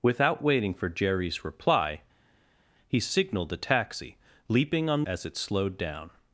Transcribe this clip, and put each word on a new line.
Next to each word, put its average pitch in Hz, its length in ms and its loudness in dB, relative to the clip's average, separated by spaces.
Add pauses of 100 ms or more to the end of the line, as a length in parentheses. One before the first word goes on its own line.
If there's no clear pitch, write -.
Without 139 400 2
waiting 127 320 2
for 90 160 -2
Jerry's 90 560 0
reply, 78 560 0 (880)
he 123 120 2
signaled 101 540 -2
a 85 40 -6
taxi, - 600 -4 (300)
leaping 151 420 2
on 147 140 2
as 92 220 -4
it - 100 -8
slowed 98 420 -2
down. 80 340 -8 (220)